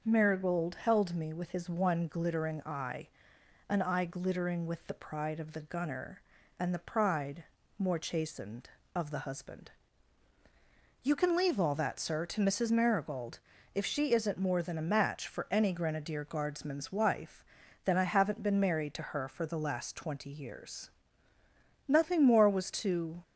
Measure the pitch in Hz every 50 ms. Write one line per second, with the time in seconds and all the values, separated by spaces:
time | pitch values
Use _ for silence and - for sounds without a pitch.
0 | _ 226 226 226 214 208 190 190 190 185 180 170 165 175 - - - 233 226 214
1 | 202 175 170 170 160 156 156 165 175 - - 180 170 - 170 170 190 185 170 170
2 | 170 156 - 170 170 170 160 160 160 160 156 156 - 156 151 139 131 123 - 135
3 | - - _ _ - - - _ _ - - _ _ - 202 202 170 180 175 180
4 | 180 175 - 180 180 185 185 185 175 175 175 170 165 160 170 - - - - -
5 | - - - 151 151 156 156 160 156 160 151 160 151 - - 170 180 - 131 127
6 | - - 185 - _ _ _ - _ _ _ - 180 175 180 170 - - - 226
7 | 214 196 170 151 139 143 143 175 - - _ _ _ _ _ - 190 185 175 160
8 | - - - 160 160 156 - - 107 101 110 120 - - - _ _ _ _ -
9 | - 147 151 135 - 143 139 - - - - - - - - _ _ _ _ _
10 | _ _ _ _ _ _ _ _ _ - _ _ _ _ _ _ _ _ _ _
11 | _ 254 294 - 349 359 339 339 381 370 277 202 180 147 143 147 147 127 - -
12 | - - 160 156 170 170 - 214 202 196 196 - 240 220 226 226 233 240 226 165
13 | 135 - 139 131 120 117 - - _ _ - - - _ _ 196 196 - - -
14 | 294 277 233 233 220 220 - - 190 185 180 180 165 180 165 160 156 165 202 220
15 | - 113 - - - - - - - - 190 214 220 196 175 170 170 160 156 156
16 | 147 156 156 147 147 - - 156 147 139 139 - - 147 139 143 143 - 190 202
17 | 220 196 - - 160 - - - - - - - - - - _ _ - 175 185
18 | 185 170 - 202 190 196 214 - 185 208 202 196 196 185 165 156 151 147 - -
19 | 151 - - 147 131 139 - - 170 156 170 160 151 151 131 120 - - - -
20 | - 165 139 139 - 139 143 151 139 117 87 - - - - - - - _ _
21 | _ _ _ _ _ _ _ _ _ _ _ _ _ _ _ _ _ - 269 311
22 | 320 - 370 330 294 247 233 220 214 208 196 190 185 - - - - 202 180 170
23 | 165 160 165 175 - _ _